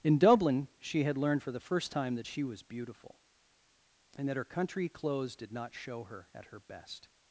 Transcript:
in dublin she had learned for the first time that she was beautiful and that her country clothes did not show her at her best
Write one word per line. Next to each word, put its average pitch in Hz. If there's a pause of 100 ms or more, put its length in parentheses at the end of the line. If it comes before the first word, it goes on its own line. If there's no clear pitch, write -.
in 151
dublin 156 (120)
she -
had 143
learned 143
for 135
the 123
first -
time 127
that 117
she -
was 120
beautiful - (1000)
and 139
that 135
her 127
country 180
clothes 139
did 107
not 120
show 117
her 98
at 107
her 107
best - (220)